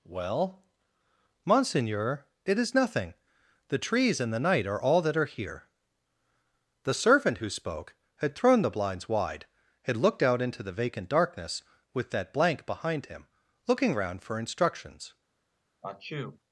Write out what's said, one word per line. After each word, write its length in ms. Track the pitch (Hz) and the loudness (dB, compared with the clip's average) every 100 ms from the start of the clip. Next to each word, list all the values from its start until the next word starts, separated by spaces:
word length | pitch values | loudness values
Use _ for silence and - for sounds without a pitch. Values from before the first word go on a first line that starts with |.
"Well?" 600 | - 90 90 123 185 190 _ _ _ _ _ _ _ _ | -8 -6 -4 -2 -2 -4 _ _ _ _ _ _ _ _
"Monseigneur, 800 | - 240 262 151 113 104 110 139 _ _ | 4 4 4 0 0 0 -2 -4 _ _
it 140 | - 202 | -2 0
is 160 | 240 | 2
nothing. 400 | 269 254 - 87 - _ _ _ _ _ | 2 2 -2 -4 -14 _ _ _ _ _
The 100 | 139 | -4
trees 420 | - 233 254 160 | 0 0 2 0
and 140 | 117 | -2
the 60 | 113 | 0
night 260 | 160 170 | 2 2
are 160 | 95 101 | 0 0
all 220 | 127 170 | 4 4
that 120 | 156 | 2
are 140 | 156 147 | 0 -2
here." 360 | - 92 - _ _ _ _ _ _ _ _ _ _ _ _ | -4 -8 -10 _ _ _ _ _ _ _ _ _ _ _ _
The 100 | - | -4
servant 420 | 123 214 277 214 117 | 0 6 6 4 -2
who 140 | 107 | -6
spoke, 420 | - - 80 76 _ _ | -6 -8 -8 -12 _ _
had 180 | _ 147 | _ -4
thrown 280 | - 247 247 | 4 6 6
the 80 | 131 | 4
blinds 400 | 107 101 92 - | 0 -2 -4 -2
wide, 360 | 107 85 78 - _ _ _ | 0 0 -6 -14 _ _ _
had 140 | - 113 | -4 2
looked 260 | 180 220 | 2 4
out 180 | 135 123 | 2 2
into 220 | 123 - | 0 -4
the 80 | 98 | -8
vacant 380 | 90 120 113 90 | -4 -4 -4 0
darkness, 540 | 143 175 - 82 - _ _ _ | 0 0 -4 -10 -10 _ _ _
with 180 | 127 120 | -6 -4
that 220 | 107 92 | -4 -4
blank 320 | 135 170 143 | 0 0 0
behind 420 | - 101 165 160 - | -6 -6 -4 -6 -8
him, 200 | 76 - _ _ _ - | -18 -18 _ _ _ -2
looking 260 | 247 247 | 0 2
round 300 | 117 92 92 | 2 -2 -6
for 160 | - 113 | -6 -6
instructions. 760 | 113 - 170 - 73 - - _ _ _ _ _ _ _ 95 98 - 151 110 - _ | -6 0 0 0 -16 -18 -20 _ _ _ _ _ _ _ -14 -12 -10 -10 -10 -12 _